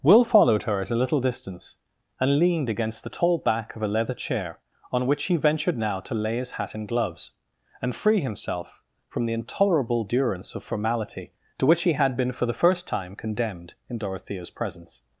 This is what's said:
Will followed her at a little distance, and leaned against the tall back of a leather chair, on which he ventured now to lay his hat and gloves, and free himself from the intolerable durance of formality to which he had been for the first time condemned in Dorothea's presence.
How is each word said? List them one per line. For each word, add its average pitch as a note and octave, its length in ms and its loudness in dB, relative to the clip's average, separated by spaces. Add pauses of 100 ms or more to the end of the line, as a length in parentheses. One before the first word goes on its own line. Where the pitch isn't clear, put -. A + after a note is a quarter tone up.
Will G3+ 200 10
followed C#3 400 6
her G2+ 180 0
at F#2+ 80 -6
a A#2 60 0
little B2+ 260 2
distance, A2 560 -4 (420)
and C#3 200 2
leaned E3 300 2
against A2 340 -4
the A#2 60 -8
tall F3 280 0
back A2+ 380 -2
of G#2+ 80 -4
a G#2+ 40 0
leather A2+ 280 0
chair, F#2+ 420 -4 (340)
on B2+ 140 0
which C#3+ 200 0
he F3+ 100 2
ventured D3+ 420 0
now G#2 240 -2
to - 140 -4
lay A2 220 -2
his B2 140 -4
hat - 220 -6
and G#2+ 140 -6
gloves, G#2+ 460 -2 (480)
and B2 140 -2
free G#3+ 240 2
himself G2 640 -6 (260)
from A#2+ 180 -2
the A2+ 80 0
intolerable A#2+ 680 0
durance A2 520 -2
of G2+ 80 -6
formality A2 680 -4 (260)
to C3 60 2
which E3 180 4
he E3+ 100 2
had C3+ 240 2
been B2+ 140 0
for A#2+ 160 -2
the A#2 60 -2
first F3 340 2
time F#2+ 280 -4
condemned G#2+ 600 -6 (140)
in A#2+ 100 -6
Dorothea's F#2+ 500 -6
presence. F2 540 -8 (160)